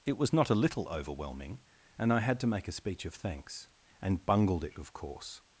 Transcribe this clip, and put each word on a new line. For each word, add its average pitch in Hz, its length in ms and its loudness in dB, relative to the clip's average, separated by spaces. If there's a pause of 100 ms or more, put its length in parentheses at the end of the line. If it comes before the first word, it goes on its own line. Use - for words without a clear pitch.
It 139 140 0
was 147 160 4
not 160 160 6
a 117 60 6
little 113 340 2
overwhelming, 71 680 -6 (380)
and 113 140 2
I 117 100 4
had 123 180 0
to 127 80 0
make 104 200 -2
a - 40 -6
speech - 340 -6
of 82 80 -6
thanks, - 540 -8 (340)
and 95 240 0
bungled 101 380 4
it, 76 140 -8
of 76 160 -12
course. - 480 -12 (180)